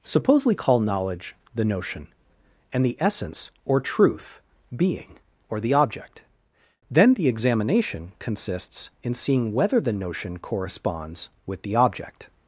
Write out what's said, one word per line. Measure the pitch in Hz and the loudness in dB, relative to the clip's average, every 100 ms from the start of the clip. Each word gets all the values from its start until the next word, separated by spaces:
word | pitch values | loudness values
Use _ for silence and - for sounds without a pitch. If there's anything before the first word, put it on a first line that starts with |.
Suppose | - 156 185 285 | 2 2 4 4
we | 269 | 4
call | 196 - 123 | 0 2 2
knowledge | 107 98 95 90 - - _ | 2 0 -4 -6 -12 -18 _
the | 117 | -2
notion, | 110 95 - - 76 _ _ _ _ _ _ | 0 -2 -4 -10 -14 _ _ _ _ _ _
and | 131 | 0
the | 127 - | 0 2
essence | 185 - 82 - - _ | 0 0 -4 -6 -8 _
or | - 135 | -2 0
truth | - - 180 - - - _ _ _ | 0 4 4 2 -14 -20 _ _ _
"being" | 123 185 104 - - _ _ _ | -2 0 0 -8 -20 _ _ _
or | 107 | -6
the | 113 | 2
object, | 139 135 - - - _ _ _ _ _ _ _ | 2 2 -2 -14 -20 _ _ _ _ _ _ _
then | 147 233 | 6 6
the | 247 151 | 6 2
examination | 110 120 113 107 214 - 82 87 _ | 2 2 2 2 0 -2 -8 -12 _
consists | - 104 - 92 - - - _ | -6 -4 -2 -4 -4 -4 -6 _
in | 120 | -4
seeing | 120 - 131 117 | -2 2 2 0
whether | 107 196 254 | 0 2 2
the | 127 | 0
notion | 104 92 85 95 90 | -2 -4 -6 -8 -10
corresponds | - 104 92 - - 82 78 85 - _ | -6 -4 -4 -2 -2 -4 -6 -8 -8 _
with | - 95 | -10 -8
the | 101 | -2
object. | 110 123 85 - _ - _ | 2 2 0 -14 _ -20 _